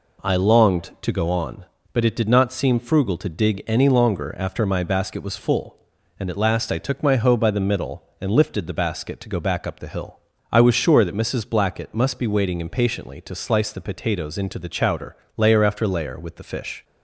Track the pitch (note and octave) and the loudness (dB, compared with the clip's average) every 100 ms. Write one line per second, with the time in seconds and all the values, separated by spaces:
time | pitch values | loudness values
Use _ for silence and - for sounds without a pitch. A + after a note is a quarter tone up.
0 | _ _ G#2 F#2 G2 A#2 G#2+ F2 - - | _ _ -2 2 4 6 6 4 -4 -6
1 | - F#2+ E2+ F2+ C#2+ G#1+ - _ _ B2 | -4 -2 0 -2 -4 -10 -18 _ _ 0
2 | A2+ A2 G#2+ B2 B2+ - C3+ A#2+ A#2+ D#3 | 0 0 4 4 4 0 0 0 2 0
3 | G2 E2+ F2+ D#2+ G#2+ G2 - A2+ C#3 B2+ | 2 -2 -4 0 0 0 -2 2 4 4
4 | A#2+ F#2 C#2+ - F#2+ - G2 F#2 F2 F#2+ | 2 0 -6 -4 -4 -2 0 0 0 -2
5 | F#2+ G2 E2+ - - A#2 - _ _ _ | -2 -6 -8 -6 0 0 -2 _ _ _
6 | _ _ F#2 E2+ A2 A2+ - E2+ - C3+ | _ _ -6 0 0 0 -2 -4 -4 -2
7 | D3 C3 B2 A#2+ A2 G2+ G2 G2 C2+ C#2+ | 2 2 2 2 2 0 0 0 -2 -8
8 | _ _ F#2+ A2+ D3+ G#2+ E2 E2+ E2+ D#2 | _ _ 0 2 2 -2 -4 -2 -2 -4
9 | - D#2 G#2+ F#2 F#2 F2+ - - E2+ F2 | -10 -12 -6 -4 -2 -2 -6 -10 -10 -8
10 | E2 - _ _ _ A2+ A#2+ A#2 - C#3+ | -10 -14 _ _ _ 4 4 4 4 4
11 | F#2+ G2+ A2+ B2+ - A2 G2 - - G#2+ | 4 0 -4 -4 -2 0 0 -4 -8 -4
12 | C3+ - A#2 G#2 F#2+ F2 E2 - A#2+ - | -4 -2 -2 0 0 -2 -4 0 0 -2
13 | - C#2 - F#2 - A2 G#2 - F#2 F#2 | -12 -14 -12 -12 0 0 0 -6 -10 -6
14 | A#2 F#2+ D2+ E2 G2 F#2 E2+ - A2 E2 | -4 -2 -4 -4 -6 -6 -8 -2 -2 -2
15 | - - _ - A2 A2 G#2 - G#2 F2 | -8 -16 _ 0 4 6 4 0 -2 -2
16 | D2 D2+ E2 - - - - - _ _ | -4 -8 -12 -12 -10 -10 -10 -14 _ _